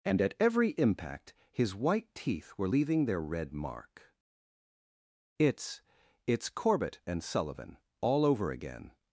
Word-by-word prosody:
And 95 +1 +3
at 100 - +2
every 235 +1 +5
impact 105 -5 -1 0.2
his 115 -6 0
white 190 - 0
teeth - - -5
were 95 -2 -1
leaving 150 +6 +3
their 95 -8 -1
red 80 -2 -5
mark. 75 -1 -10 1.2
"It's 410 0 +1 0.5
it's - - +1
Corbett 220 -5 +1
and 85 -1 -4
Sullivan, - - -4 0.2
all 145 +4 +4
over 130 - +3
again!" 65 - -11
120 Hz, 130 wpm, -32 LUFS, -, 1.2 s, every